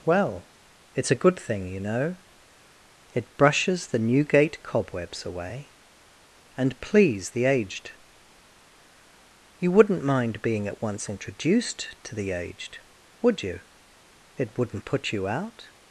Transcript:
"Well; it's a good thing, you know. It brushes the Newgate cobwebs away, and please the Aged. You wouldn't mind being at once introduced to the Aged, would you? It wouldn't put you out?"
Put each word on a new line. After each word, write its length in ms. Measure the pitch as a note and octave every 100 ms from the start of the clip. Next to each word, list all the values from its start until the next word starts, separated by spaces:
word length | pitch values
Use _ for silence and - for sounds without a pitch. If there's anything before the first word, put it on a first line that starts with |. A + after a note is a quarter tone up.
"Well; 440 | - F#3 E3 F2+ - - - - -
it's 160 | - -
a 40 |
good 240 | C3 F#3 F3+
thing, 280 | - G#2 F#2
you 120 | F#2+
know. 360 | G2+ A#2 D3+ F#3 - - - - - - - - -
It 240 | B2 - -
brushes 500 | C#3+ - - F3+ -
the 120 | A#2+
Newgate 640 | A2+ C3 D3+ C#3+ D#3 -
cobwebs 640 | - A#2 G2 F#2 F2 -
away, 480 | - F2 F2+ B2 D3 - - - - - - - - -
and 220 | C3 -
please 500 | - G#3+ F#3 G2+ F2+
the 140 | A#2+
Aged. 460 | B2+ C#3 G2 - - - - - - - - - - - - - - - - - - -
You 120 | F3+
wouldn't 320 | F#3+ G#3 E3+
mind 380 | C#3 C3+ A#2 G#2+
being 260 | A#2 G#2+ G2+
at 140 | -
once 280 | A2 G2+ -
introduced 840 | G2 - G2 D3+ A3+ - - - -
to 120 | -
the 160 | G#2+ G2
Aged, 480 | F2 F2 - - - - - - -
would 220 | B3 A3+
you? 180 | G2 - - - - - - - - -
It 200 | A#2 -
wouldn't 280 | B2 G2+
put 260 | - C3+ -
you 160 | G#2 F#2+
out?" 440 | B2 G#3+ - - - -